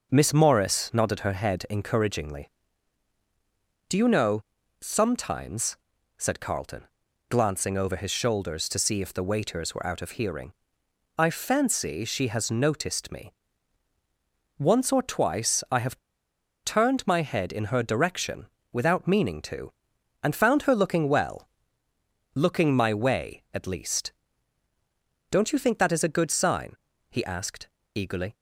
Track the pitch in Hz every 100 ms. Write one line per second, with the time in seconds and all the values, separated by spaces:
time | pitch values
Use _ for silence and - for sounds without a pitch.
0 | _ 131 151 143 156 117 92 - - 113
1 | 107 104 101 95 113 92 - 104 - 117
2 | 107 90 76 71 73 _ _ _ _ _
3 | _ _ _ _ _ _ _ _ _ 185
4 | 240 185 110 107 - _ _ _ - -
5 | 226 247 - 69 65 107 - - _ _
6 | _ _ - - - 78 69 57 - _
7 | _ _ _ 120 107 95 104 95 95 92
8 | 95 - 123 104 90 80 - 98 - 104
9 | 92 - 92 107 104 85 82 - 90 87
10 | - - 107 73 64 _ _ _ _ _
11 | _ - 165 - - 269 269 - 78 78
12 | 113 - 127 110 - 113 147 147 - -
13 | - 67 101 _ _ _ _ _ _ _
14 | _ _ _ _ _ _ 143 240 254 269
15 | 247 - 104 90 117 - - 127 123 -
16 | _ _ _ _ _ _ - 214 240 269
17 | - 175 147 110 90 104 104 127 117 113
18 | 175 - - - - _ _ 120 143 175
19 | - 208 127 76 - - 65 _ _ _
20 | _ _ 143 - 220 285 - 233 190 170
21 | 143 139 73 50 _ _ _ _ _ _
22 | _ _ _ 131 170 - 156 131 113 104
23 | 127 104 57 - _ 95 92 92 - -
24 | - _ _ _ _ _ _ _ _ _
25 | _ _ _ 180 220 285 254 220 185 165
26 | 170 170 165 - 180 98 - - _ _
27 | _ 123 - 90 - - - _ _ 107
28 | 95 92 92 _